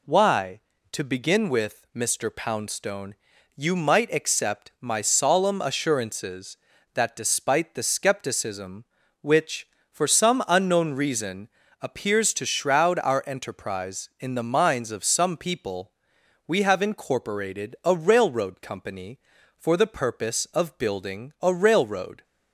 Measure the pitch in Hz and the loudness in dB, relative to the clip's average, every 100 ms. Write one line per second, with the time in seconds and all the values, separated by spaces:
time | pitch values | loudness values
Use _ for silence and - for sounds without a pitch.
0 | - 170 208 120 95 95 _ _ _ - | 2 4 6 4 -2 -12 _ _ _ -8
1 | 135 127 131 208 208 123 107 - _ 117 | -4 -4 0 0 2 0 -2 -8 _ -6
2 | 120 - 110 - 120 110 107 - 107 101 | -4 -2 -6 -6 -6 -4 -6 -8 -8 -8
3 | 98 104 _ _ _ - 151 185 147 180 | -12 -16 _ _ _ -6 -2 0 4 4
4 | 233 151 - - 107 104 - _ 123 110 | 2 -4 -2 -2 -2 -4 -10 _ -6 -4
5 | 101 - 139 180 196 196 151 - 160 143 | 0 2 4 4 2 0 -4 -2 0 0
6 | 113 - 101 92 95 - _ _ _ - | 0 -6 -8 -10 -14 -20 _ _ _ -2
7 | 117 - 110 - - 147 170 - 110 - | -2 -2 -4 -2 2 0 0 -6 -4 0
8 | 190 202 143 - 117 101 95 98 - _ | 0 0 -2 -4 -4 -8 -12 -14 -20 _
9 | _ _ 147 156 156 - - _ _ - | _ _ 4 4 4 -12 -12 _ _ -4
10 | 147 - 220 254 - 175 190 175 160 135 | 2 4 4 2 2 2 4 2 2 -2
11 | 143 117 104 92 104 _ _ _ 127 - | -2 -2 -6 -10 -16 _ _ _ -12 -6
12 | 202 220 214 - 127 - 143 139 170 175 | 0 2 2 -2 -4 -2 2 4 4 2
13 | - 135 - 131 - 107 110 95 92 95 | 0 0 -2 -8 -10 -10 -6 -6 -6 -10
14 | - _ 131 123 117 135 175 127 110 104 | -14 _ -6 -4 0 2 2 2 -4 -4
15 | - - 180 160 185 175 98 92 95 _ | -2 0 0 -2 -6 -6 -6 -8 -10 _
16 | _ _ _ _ - 185 196 185 208 208 | _ _ _ _ -4 0 4 4 2 -4
17 | - 123 - 104 98 95 107 - 170 180 | -2 -2 -2 -6 -6 -8 -10 -2 0 2
18 | 160 233 208 117 95 92 - 98 104 95 | 6 6 4 2 -4 -6 -12 -10 -8 -10
19 | 92 131 _ _ _ _ - 175 214 - | -14 -16 _ _ _ _ 0 2 2 0
20 | 127 - 110 - - 156 170 _ 110 98 | -4 -2 -4 -4 -2 -2 -2 _ -4 -4
21 | 95 98 131 _ 180 180 208 214 113 98 | -6 -10 -14 _ -2 4 4 4 2 -4
22 | 90 - _ _ _ | -8 -14 _ _ _